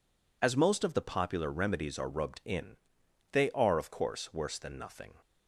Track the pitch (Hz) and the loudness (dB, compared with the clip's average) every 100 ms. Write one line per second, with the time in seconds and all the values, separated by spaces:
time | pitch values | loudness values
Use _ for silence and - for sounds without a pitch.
0 | _ _ _ _ 127 127 175 202 196 117 | _ _ _ _ 2 4 4 4 2 0
1 | - 98 90 87 76 71 101 87 76 - | 0 -2 0 0 -2 0 0 0 -2 -4
2 | 67 73 71 64 - 90 - - _ _ | -4 -2 -2 -4 -4 -4 -4 -20 _ _
3 | _ _ _ 139 139 135 110 80 - - | _ _ _ 2 2 4 4 4 0 -4
4 | 64 53 - 80 73 - 71 65 - - | -4 -4 -6 -4 -4 -6 -10 -10 -12 -14
5 | 50 - _ _ | -16 -18 _ _